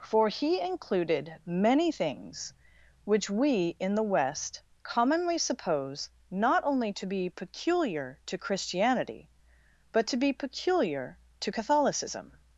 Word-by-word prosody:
For 220 0 +4
he 300 - +1
included 175 - -1
many 225 - +4
things 315 - -4 0.5
which 210 -2 +2
we 200 -6 +2
in 190 +2 0
the 220 0 +1
West 190 - 0 0.2
commonly 325 +8 +2
suppose 155 - -1 0.2
not 235 - +3
only 260 -8 +1
to 200 - -7
be 185 -2 -2
peculiar 180 - -2
to 190 - -5
Christianity 195 +6 0 0.6
but 225 0 +3
to 265 - +1
be 275 +1 +3
peculiar 260 - -1 0.2
to - - -2
Catholicism. 280 +8 0
220 Hz, 120 wpm, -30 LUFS, 185-285 Hz, 0.6 s, For